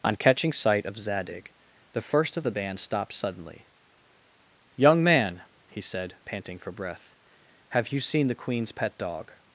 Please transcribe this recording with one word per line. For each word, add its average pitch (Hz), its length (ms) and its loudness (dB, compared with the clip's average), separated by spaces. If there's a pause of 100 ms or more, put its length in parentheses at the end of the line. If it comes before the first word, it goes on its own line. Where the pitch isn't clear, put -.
On 107 120 2
catching 139 400 2
sight 104 320 2
of 98 120 -8
Zadig, 98 520 -6 (420)
the 117 80 -4
first 151 380 0
of 156 80 -6
the 123 80 0
band 98 300 -6
stopped - 340 -6
suddenly. 85 500 -8 (1120)
'Young 156 260 8
man,' 117 380 4 (300)
he 107 100 -8
said, 92 360 -6 (100)
panting 95 320 -10
for 90 120 -10
breath, 90 380 -10 (640)
'have 120 180 0
you 139 120 -2
seen 143 280 2
the 123 60 0
queen's 117 380 -4
pet - 260 -6
dog?' 85 340 -8 (220)